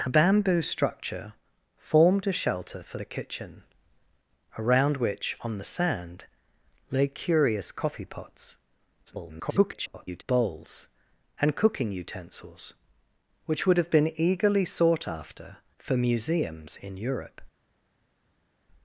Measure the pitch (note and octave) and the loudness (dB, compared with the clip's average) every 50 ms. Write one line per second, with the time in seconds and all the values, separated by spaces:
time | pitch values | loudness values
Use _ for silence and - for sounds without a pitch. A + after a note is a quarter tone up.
0 | - C3+ B2+ D3+ D#3+ F#3 G3+ G#3 G3 G3 F3+ E3+ D3+ - - - C#3+ A2+ - _ | -4 4 4 4 6 6 4 4 4 4 2 2 0 -2 0 0 0 -2 -2 _
1 | - - F#2+ F2+ F#2 G#2+ - _ _ _ _ _ _ _ _ _ _ - - D#3 | -10 -8 -8 -8 -10 -12 -16 _ _ _ _ _ _ _ _ _ _ 2 6 6
2 | E3 F3+ F#3+ G3 F#3 G3+ F3 - - B2+ G2+ F#2 F2+ - - F#2 F2 - - A2 | 6 6 4 2 0 -2 -4 -2 -2 -2 -2 -2 -6 -10 -12 -12 -12 -10 -10 -10
3 | G#2 _ - A2+ G#2+ _ - - A2 F2 F2 G2+ - _ _ _ _ _ _ _ | -10 _ -8 -8 -8 _ -10 -10 -10 -12 -12 -18 -20 _ _ _ _ _ _ _
4 | _ _ _ _ _ _ _ _ _ _ - - A2 A#2 B2 C3 C#3 D3 D3 C3+ | _ _ _ _ _ _ _ _ _ _ -8 -2 2 4 4 6 6 4 2 2
5 | B2 G#2 G2+ - - - - - - A#2 A2 G2 F#2+ - - - F3 F3 B2 F2+ | 0 0 0 -2 -6 -8 -8 -6 -4 -4 -4 -4 -4 -6 -2 -2 0 0 0 -4
6 | F2 E2+ F2 F2+ - _ _ _ _ _ _ _ _ _ _ _ _ _ C3 C3+ | -6 -10 -12 -14 -18 _ _ _ _ _ _ _ _ _ _ _ _ _ 0 0
7 | C#3+ C#3 _ - - - E3+ D#3+ D3 B2 A2 G#2 - - - - - D3+ - - | 0 0 _ -6 -2 2 4 4 4 4 2 0 -4 -8 -6 -4 -4 -4 -4 -4
8 | F#2+ - - - - - _ - - - - _ _ _ _ _ _ _ _ _ | -10 -10 -10 -12 -12 -12 _ -18 -16 -16 -18 _ _ _ _ _ _ _ _ _
9 | _ - - G2+ E2+ E2 D#2+ D#2+ - - A2 D3+ G3 G3+ - - - - - - | _ -12 -10 -10 -10 -8 -10 -6 -6 -2 2 2 2 2 0 -10 -10 -10 -10 -14
10 | - - F2+ F#2 - - B2 B2 A#2 F#2+ D#2+ D#2 E2 - - - - _ _ _ | -10 -10 -10 -10 -2 0 2 2 2 0 -2 -8 -14 -14 -14 -14 -14 _ _ _
11 | _ _ _ _ _ _ _ - D3 D3+ D3 - - A3 A3 - B2+ G#2+ G2 F2+ | _ _ _ _ _ _ _ 0 0 0 2 4 2 2 2 2 -4 -4 -4 -6
12 | F2+ - - G2 F2 - - - - F2 E2+ - - - - _ _ _ _ _ | -8 -8 -10 -12 -12 -12 -14 -14 -14 -16 -16 -16 -18 -18 -18 _ _ _ _ _
13 | _ _ _ _ _ _ _ _ _ - D#3 - - F#3+ F3 F3 D#3+ - - D3+ | _ _ _ _ _ _ _ _ _ -4 -2 2 4 4 4 4 4 4 4 4
14 | D3+ D#3+ - - E3 F3 F#3+ F3 - G3+ G3+ G3+ F#3 - - - E3+ E3 E3 D#3 | 4 4 0 0 2 2 2 4 2 2 4 4 0 0 2 4 4 4 4 2
15 | - G#2 E2 D#2 D#2 - - - E2 E2 G2+ - _ _ _ _ - - C3+ B2 | -2 -6 -8 -8 -10 -14 -14 -14 -14 -14 -16 -18 _ _ _ _ -4 0 0 2
16 | B2 B2 A#2+ A2+ G#2+ D#3 E3 F3 B2+ E2 D#2+ D#2+ D#2 D#2 - - - G2 F#2+ F#2 | 4 4 2 2 2 0 0 0 0 -2 -4 -10 -12 -14 -14 -12 -10 -10 -8 -6
17 | G#2+ B2+ C3+ F#2 D#2 - _ - - - _ _ _ _ _ _ _ _ _ _ | -4 -4 -4 -4 -6 -8 _ -16 -18 -18 _ _ _ _ _ _ _ _ _ _
18 | _ _ _ _ _ _ _ _ _ _ _ _ _ _ - - | _ _ _ _ _ _ _ _ _ _ _ _ _ _ -20 -20